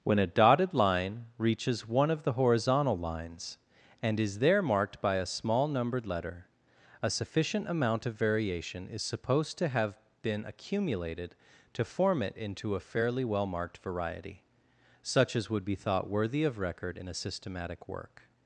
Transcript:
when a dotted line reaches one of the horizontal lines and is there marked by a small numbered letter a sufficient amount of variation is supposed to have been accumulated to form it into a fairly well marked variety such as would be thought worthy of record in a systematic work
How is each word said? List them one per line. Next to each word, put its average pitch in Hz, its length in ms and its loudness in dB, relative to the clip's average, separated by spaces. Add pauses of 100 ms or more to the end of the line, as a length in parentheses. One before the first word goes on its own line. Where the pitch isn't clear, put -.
when 107 140 4
a 101 80 6
dotted 127 480 6
line 101 520 2 (120)
reaches 113 500 0
one 131 220 2
of 156 140 -2
the 143 80 0
horizontal 123 680 2
lines 82 600 -8 (420)
and 110 180 0
is 104 200 -2
there 180 240 4
marked 104 360 0
by 98 180 2
a 90 100 -2
small 117 400 0
numbered 123 400 -4
letter 87 400 -6 (560)
a 113 60 0
sufficient - 580 -2
amount 120 380 0
of 117 100 -4
variation 101 720 0
is 104 160 -8
supposed - 540 0
to 175 100 0
have 113 280 0 (260)
been 107 240 -2
accumulated 90 920 -4 (380)
to 120 100 -2
form 180 400 2
it 95 140 -4
into 101 380 -4
a 90 100 -4
fairly 120 400 0
well 101 200 0
marked 87 340 -6
variety 87 640 -6 (600)
such - 320 2
as 117 140 -2
would 104 160 -2
be 101 100 -2
thought 95 340 -2
worthy 113 360 0
of 120 140 -4
record 90 380 -6
in 90 140 -10
a 90 60 -8
systematic 92 760 -8
work - 400 -12 (160)